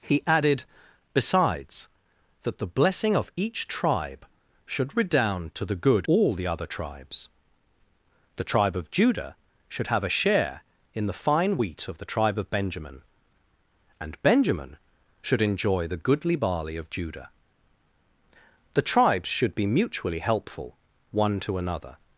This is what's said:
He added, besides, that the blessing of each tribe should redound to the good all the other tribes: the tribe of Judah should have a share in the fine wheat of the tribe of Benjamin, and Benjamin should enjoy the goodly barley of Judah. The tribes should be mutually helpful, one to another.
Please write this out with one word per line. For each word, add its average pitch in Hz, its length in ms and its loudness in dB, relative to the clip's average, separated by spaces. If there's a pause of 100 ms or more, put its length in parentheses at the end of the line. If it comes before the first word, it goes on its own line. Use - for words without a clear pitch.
He - 240 0
added, 147 400 2 (480)
besides, 123 760 2 (560)
that - 140 -4
the 92 160 -6
blessing 190 420 2
of 117 200 0
each 220 320 -4
tribe 78 580 -2 (400)
should 135 320 -2
redound 110 580 0
to 107 100 -4
the 95 100 -2
good 101 320 2
all 165 280 4
the 90 120 -4
other 85 200 -2
tribes: 71 640 -10 (1080)
the - 80 -6
tribe 101 320 2
of 87 140 -6
Judah 185 460 0 (320)
should - 200 -6
have 104 160 0
a 90 60 -4
share 107 540 0 (300)
in 107 120 -2
the 95 140 -4
fine 170 380 0
wheat 101 320 -4
of 90 100 -10
the 101 80 -12
tribe 110 320 0
of 98 120 -6
Benjamin, 85 520 -4 (1000)
and 80 220 -12
Benjamin 143 560 2 (440)
should 110 200 2
enjoy 95 460 2
the 87 160 -6
goodly 151 320 2
barley 85 400 -2
of 80 140 -8
Judah. 78 400 -8 (1400)
The 143 80 4
tribes 156 460 2
should - 280 0
be 104 100 0
mutually 104 540 0
helpful, 80 580 -4 (320)
one 104 300 0
to 95 180 -4
another. 82 400 -6 (200)